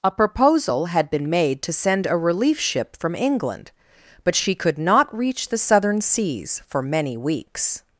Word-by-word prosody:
A 190 - +4
proposal 225 - +2
had 160 -3 0
been 150 -1 -2
made 155 -6 0
to 170 - -4
send 190 +3 +1
a 175 - +1
relief 185 - +1
ship - - -2
from 165 0 -5
England, 260 +3 -3 0.5
but 180 - +2
she 195 - +2
could 165 -3 -1
not 215 - +4
reach 255 +1 -3
the 230 - -3
southern 210 -1 +3
seas 180 - -1
for 140 - -3
many 140 -2 -2
weeks. 150 +7 -3
180 Hz, 175 wpm, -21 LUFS, 155-220 Hz, 0.5 s, A